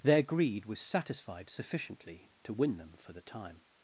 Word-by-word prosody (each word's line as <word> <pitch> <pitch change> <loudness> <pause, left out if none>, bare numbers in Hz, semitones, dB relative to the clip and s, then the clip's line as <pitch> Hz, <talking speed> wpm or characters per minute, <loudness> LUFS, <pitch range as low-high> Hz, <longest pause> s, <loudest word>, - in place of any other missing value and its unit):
Their 150 +1 +9
greed 140 -9 +2
was 110 0 -5
satisfied - - -3
sufficiently - - -7
to 110 - -6
win 140 -5 +3
them 80 0 -16
for 90 - -16
the 90 - -14
time. 90 -6 -12
110 Hz, 170 wpm, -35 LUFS, 90-145 Hz, -, Their